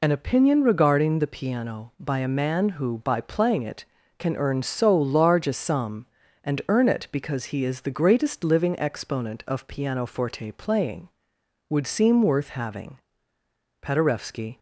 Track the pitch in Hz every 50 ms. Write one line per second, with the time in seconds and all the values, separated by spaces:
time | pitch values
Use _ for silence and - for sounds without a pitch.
0 | 156 151 147 143 - - 247 254 262 277 285 294 277 254 202 156 160 143 143 143
1 | 151 156 156 160 151 147 - - 139 127 127 120 117 117 110 110 110 120 _ _
2 | 143 147 135 131 131 127 135 139 143 151 160 175 202 208 180 143 139 123 117 113
3 | - 135 123 113 - - - - 214 240 226 147 117 107 - - - _ _ _
4 | _ _ _ _ - 170 160 - 143 139 135 131 127 - - - 226 214 196 165
5 | 143 135 135 156 160 170 175 175 - 143 127 - - - 156 135 120 107 107 107
6 | 120 _ _ _ _ _ _ _ _ 143 143 127 - - 208 240 254 226 143 -
7 | - - - 139 - - 143 131 - - - 139 131 127 131 127 _ 143 127 -
8 | 156 180 226 240 302 285 - _ - 160 160 165 170 175 175 - 151 147 - -
9 | - - 143 127 120 110 110 - - - 135 131 - - - 143 139 139 131 127
10 | 123 117 - - 123 113 - - 117 107 - - - - 220 220 175 120 90 85
11 | 175 - _ _ _ _ _ _ _ _ _ _ _ _ 151 147 135 - - -
12 | 214 226 240 240 226 175 135 139 147 - - 131 120 113 98 101 - - 139 _
13 | _ _ _ _ _ _ _ _ _ _ _ _ _ _ _ _ - - 139 151
14 | 160 151 117 110 - - - - 110 110 - _